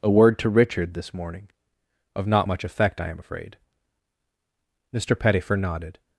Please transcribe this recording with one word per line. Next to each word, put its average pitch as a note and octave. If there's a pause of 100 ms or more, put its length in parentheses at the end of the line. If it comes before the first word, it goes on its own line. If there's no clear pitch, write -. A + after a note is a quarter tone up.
"A G#2+
word G#2+
to A#2
Richard G2+
this -
morning. F2+ (640)
Of G2
not G2+
much F2+
effect -
I E2
am E2+
afraid." - (1400)
Mister A#2
Pettifer G2+
nodded. E2 (200)